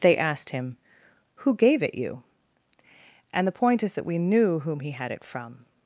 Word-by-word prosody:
"They 175 Hz, -2 st, +7 dB
asked 150 Hz, -3 st, -1 dB
him, 125 Hz, -2 st, -7 dB, 0.6 s
'Who 275 Hz, -, +1 dB
gave 245 Hz, +7 st, +5 dB
it -, -, -1 dB
you?' -, -, -7 dB, 1.1 s
And 180 Hz, +1 st, +1 dB
the 190 Hz, -, 0 dB
point 245 Hz, +1 st, +2 dB
is 205 Hz, -3 st, -1 dB
that -, -, -6 dB
we 170 Hz, 0 st, -3 dB
knew 180 Hz, -1 st, +3 dB
whom 155 Hz, 0 st, -5 dB
he 145 Hz, +2 st, -7 dB
had 125 Hz, -3 st, -7 dB
it -, -, -9 dB
from. 120 Hz, 0 st, -13 dB
170 Hz, 195 wpm, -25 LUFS, 135-210 Hz, 1.1 s, They